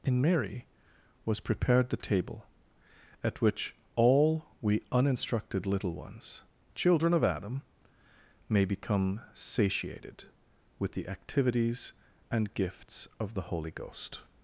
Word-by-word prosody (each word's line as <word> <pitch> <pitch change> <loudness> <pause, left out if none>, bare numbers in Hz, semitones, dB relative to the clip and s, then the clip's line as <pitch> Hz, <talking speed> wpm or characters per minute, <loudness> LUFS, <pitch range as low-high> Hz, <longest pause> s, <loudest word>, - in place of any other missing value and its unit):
In 125 -3 +3
Mary 130 - +2 0.6
was 110 -1 +1
prepared 125 0 +3
the - - 0
table, 95 -4 -2 0.8
at - - -1
which - - +1 0.2
all 150 +7 +5
we 105 -1 +2
uninstructed 120 -7 +1
little 95 -2 0
ones, - - -9 0.3
children 170 -1 +4
of 170 - +4
Adam, 125 +7 0 0.9
may 100 -2 +5
become 100 +1 0
satiated 100 -4 -1 0.5
with - - -3
the - - -5
activities 120 +3 +1 0.4
and 110 -2 0
gifts 95 -2 -3
of 110 0 -4
the 90 -4 -6
Holy 80 -1 -3
Ghost. - - -9
115 Hz, 115 wpm, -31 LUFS, 100-130 Hz, 0.9 s, all